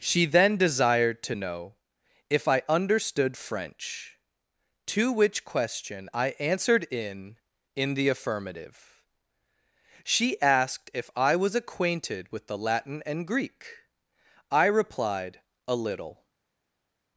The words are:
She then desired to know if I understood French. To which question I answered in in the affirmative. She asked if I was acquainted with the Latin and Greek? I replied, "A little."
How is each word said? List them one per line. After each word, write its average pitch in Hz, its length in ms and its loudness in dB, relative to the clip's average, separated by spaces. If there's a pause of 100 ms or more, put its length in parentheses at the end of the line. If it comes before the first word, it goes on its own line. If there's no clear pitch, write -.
She 175 220 4
then 185 320 6
desired 120 640 4
to 123 120 -4
know 92 400 -6 (560)
if 147 180 2
I 131 220 2
understood 165 680 0
French. - 800 -10 (680)
To 233 260 0
which 214 320 2
question 104 680 -6
I 127 260 -2
answered 185 540 2
in 101 440 -8 (380)
in 135 200 0
the 135 140 2
affirmative. 98 920 -6 (1000)
She 247 340 0
asked 131 540 2
if 123 240 -6
I 139 180 4
was 190 200 0
acquainted 170 760 -4
with - 160 -10
the 104 120 -6
Latin 117 480 -2
and 160 200 -6
Greek? 226 380 -4 (840)
I 156 160 4
replied, 107 760 -2 (260)
"A 127 80 0
little." 95 500 -4 (920)